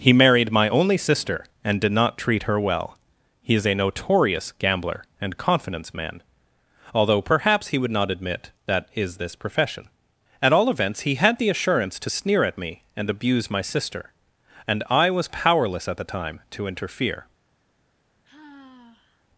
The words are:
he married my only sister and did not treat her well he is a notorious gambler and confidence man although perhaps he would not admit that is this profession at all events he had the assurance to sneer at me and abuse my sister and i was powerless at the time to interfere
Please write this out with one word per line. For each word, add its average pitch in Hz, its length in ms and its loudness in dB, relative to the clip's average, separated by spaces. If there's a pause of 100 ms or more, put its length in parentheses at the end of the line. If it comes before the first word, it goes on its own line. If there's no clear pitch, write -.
he 127 120 6
married 123 380 6
my 107 160 4
only 175 300 2
sister - 480 -2 (180)
and 104 160 0
did 101 120 0
not 113 260 2
treat 113 260 -2
her 104 160 0
well 87 380 -4 (460)
he 117 100 2
is 107 140 2
a 98 80 2
notorious 98 760 0
gambler 90 520 -2 (180)
and 95 160 -6
confidence 101 560 -4
man 82 300 -10 (680)
although 107 300 4
perhaps 208 460 2
he 147 100 -4
would 123 140 -2
not 101 180 0
admit 90 400 -6 (160)
that 92 300 -2
is 92 220 -4
this 87 180 -8
profession - 540 -4 (520)
at 139 120 4
all 214 180 4
events 107 300 -2
he 139 140 -2
had 208 220 2
the 214 140 0
assurance 127 480 -2
to - 100 -6
sneer 101 340 0
at 95 140 -2
me 87 240 -8 (160)
and 104 140 -4
abuse 117 400 -2
my 98 100 -2
sister - 500 -8 (560)
and 107 220 -2
i 156 220 4
was 180 160 -2
powerless 123 600 0
at 92 120 -6
the 98 80 -8
time 80 340 -8 (120)
to 104 140 -6
interfere 98 600 -6 (2000)